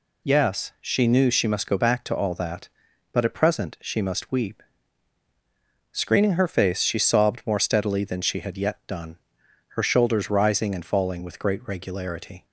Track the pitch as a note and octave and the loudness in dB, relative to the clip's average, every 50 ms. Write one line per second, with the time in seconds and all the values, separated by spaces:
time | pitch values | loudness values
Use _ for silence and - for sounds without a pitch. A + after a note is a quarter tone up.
0 | _ _ _ _ _ C3 C#3 D3 C3+ G2+ F#2 - - - _ _ - - - - | _ _ _ _ _ 2 2 4 4 2 0 -4 -8 -10 _ _ -8 -4 0 2
1 | B2 A#2 A#2+ C3 C3+ B2+ - - - G#2+ G#2+ G2+ - - G2+ F#2+ A#2+ A#2 B2 A#2+ | 4 4 6 4 4 4 2 2 0 0 0 -2 0 -2 0 2 2 2 2 0
2 | _ - A#2 - G2+ F#2 F2 - F2+ E2 E2+ F2+ - _ _ _ _ _ _ _ | _ -4 -2 -2 -2 -2 -2 -4 -4 -4 -4 -8 -12 _ _ _ _ _ _ _
3 | _ _ _ B2 A2+ A#2 - - D#3 E3+ E3+ - F#2+ D#2+ - _ - - - A2+ | _ _ _ 0 0 0 0 2 2 2 2 0 -6 -8 -8 _ -12 -4 -2 -2
4 | G2 F#2+ F2+ - - _ - C3 A#2 G2 - _ - _ _ _ _ _ _ _ | -2 0 -2 -4 -4 _ -2 -2 -2 -4 -6 _ -20 _ _ _ _ _ _ _
5 | _ _ _ _ _ _ _ _ _ _ _ _ _ _ _ _ _ _ _ - | _ _ _ _ _ _ _ _ _ _ _ _ _ _ _ _ _ _ _ -8
6 | - - A3 G3+ G#3 G#3 F3 E3+ F#3 E3 - - G#2 F#2 E2+ - - - - A2 | 0 2 4 4 4 2 2 0 0 0 2 2 2 2 2 0 -2 -2 -2 0
7 | - - - G#2+ G#2+ G#2+ G#2+ - _ A#2 G#2+ G2+ - - - G#2+ G2+ G#2+ G2 G2 | 0 2 4 4 4 2 0 -2 _ -4 -2 -2 0 0 0 0 0 0 -2 -2
8 | G2+ - G2 F2+ F2+ - - F#2 E2+ G2+ F#2 G2 G2 G2+ - _ _ - G2 E2+ | -2 -2 -4 -4 -4 -4 -4 -4 -6 -6 -6 -2 -4 -4 -4 _ _ -8 -8 -8
9 | E2 D#2+ E2 _ _ _ _ _ _ _ _ _ _ _ - - - - - C3 | -8 -10 -14 _ _ _ _ _ _ _ _ _ _ _ -6 -4 -2 2 4 4
10 | A#2+ A2+ A2+ G#2+ F#2 - G#2 G2+ G#2 G#2+ G#2+ - A2 G#2 G2 F2+ E2+ - - G2 | 4 4 2 0 0 2 2 4 4 4 2 2 -2 -2 -4 -6 -4 0 0 0
11 | F#2+ F#2 F2+ F2 F2+ F2 - - - G2+ G2 G2 - - G2 F#2 - F#2+ F2+ F#2+ | 0 0 -4 -6 -8 -10 -10 -4 -2 -2 -2 -2 -6 -8 -8 -8 -8 -8 -8 -6
12 | F#2 F#2 F2 F2 - - G2 F2+ _ _ | -6 -6 -6 -8 -10 -14 -16 -18 _ _